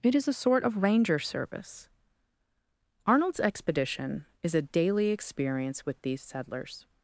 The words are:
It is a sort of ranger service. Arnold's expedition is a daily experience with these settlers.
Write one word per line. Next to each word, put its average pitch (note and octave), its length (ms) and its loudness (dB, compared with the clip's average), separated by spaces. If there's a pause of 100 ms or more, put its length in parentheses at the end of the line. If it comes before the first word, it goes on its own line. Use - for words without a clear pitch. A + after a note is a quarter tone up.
It B3 120 4
is C#4+ 120 2
a C#4+ 60 0
sort B3+ 300 2
of G#3+ 200 0
ranger G3+ 380 4
service. - 680 -10 (1160)
Arnold's D#4 340 4
expedition C#3+ 840 -2 (160)
is E3 120 -2
a D#3+ 80 2
daily G3 480 0
experience C3+ 760 -4
with C#3 160 -6
these C3 200 -4
settlers. - 640 -12 (180)